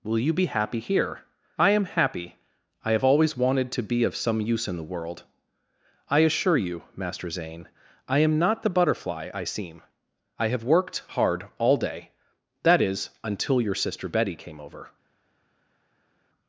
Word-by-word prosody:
"Will 110 Hz, +1 st, 0 dB
you 150 Hz, +8 st, +1 dB
be 185 Hz, +2 st, +1 dB
happy 110 Hz, -1 st, -2 dB
here?" 190 Hz, -, -1 dB, 0.3 s
"I -, -, +7 dB
am 205 Hz, 0 st, +3 dB
happy. 130 Hz, -, -1 dB, 0.5 s
I 110 Hz, -, +1 dB
have 110 Hz, -, +1 dB
always 150 Hz, +2 st, +4 dB
wanted 130 Hz, 0 st, +1 dB
to 125 Hz, -, -2 dB
be 120 Hz, +3 st, 0 dB
of -, -, 0 dB
some 110 Hz, -2 st, 0 dB
use 115 Hz, +2 st, -1 dB
in 90 Hz, -, -4 dB
the 80 Hz, -2 st, -8 dB
world. 85 Hz, -1 st, -7 dB, 0.8 s
I 145 Hz, +2 st, +5 dB
assure 160 Hz, +2 st, +3 dB
you, 90 Hz, -7 st, -4 dB
Master 90 Hz, -, -6 dB
Zane, 80 Hz, 0 st, -8 dB, 0.4 s
I 130 Hz, -, +2 dB
am 155 Hz, +1 st, +4 dB
not 220 Hz, +7 st, +2 dB
the 215 Hz, -5 st, 0 dB
butterfly 180 Hz, -1 st, 0 dB
I -, -, -5 dB
seem. 85 Hz, -6 st, -7 dB, 0.6 s
I 115 Hz, -, +2 dB
have 115 Hz, 0 st, -2 dB
worked 170 Hz, +9 st, +2 dB
hard -, -, 0 dB
all -, -, +4 dB
day, -, -, -6 dB, 0.5 s
that -, -, +6 dB
is, 95 Hz, +1 st, -1 dB
until 115 Hz, +5 st, 0 dB
your 105 Hz, -5 st, 0 dB
sister -, -, -3 dB
Betty 110 Hz, -5 st, 0 dB
came 75 Hz, -1 st, -14 dB
over. 75 Hz, -, -15 dB
115 Hz, 165 wpm, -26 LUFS, 95-155 Hz, 0.8 s, I